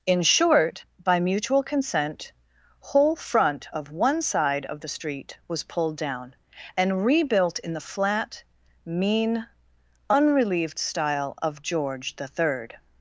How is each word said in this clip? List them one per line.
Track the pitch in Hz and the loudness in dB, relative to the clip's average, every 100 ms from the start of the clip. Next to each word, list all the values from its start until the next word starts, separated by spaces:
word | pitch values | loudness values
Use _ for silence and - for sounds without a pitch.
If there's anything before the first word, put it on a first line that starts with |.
| - | 2
In | 180 | 2
short, | 165 - 339 247 165 - - _ | 4 4 6 6 4 -4 -20 _
by | - 180 | 0 2
mutual | 180 196 - 269 | 2 0 2 0
consent, | 269 285 262 160 147 151 - _ _ _ _ _ | 2 -4 0 -2 -2 -6 -16 _ _ _ _ _
whole | - 277 294 | 0 4 4
front | 320 - 233 165 143 - | 0 0 2 2 0 -8
of | 156 143 | -8 -8
one | 156 247 320 | 0 0 0
side | 311 190 147 143 139 | -2 0 0 0 -4
of | 147 | -10
the | 151 | -10
street | - 156 139 - - - | -8 -6 -8 -12 -20 -8
was | 165 | -8
pulled | - - 160 151 | -4 -2 -2 -2
down, | 147 127 127 _ _ - - - | -6 -6 -10 _ _ -20 -8 0
and | 185 190 | 2 2
rebuilt | 214 311 294 208 180 - | 2 2 4 2 2 0
in | 170 | -6
the | 160 | -6
flat, | - - 196 208 - - _ _ _ _ | -8 -2 0 0 -4 -12 _ _ _ _
mean, | 170 170 196 220 226 226 226 _ _ _ _ _ _ | -6 -2 0 2 0 -2 -6 _ _ _ _ _ _
unrelieved | 277 302 285 220 175 165 - | 4 4 4 2 0 -2 -4
style | - 170 151 143 139 - | -6 -2 0 0 -4 -2
of | 160 147 | -4 -4
George | - 165 139 131 127 - | -4 -2 -2 -4 -8 -10
the | 139 | -8
Third. | - 165 131 113 - _ _ | 0 0 0 -8 -18 _ _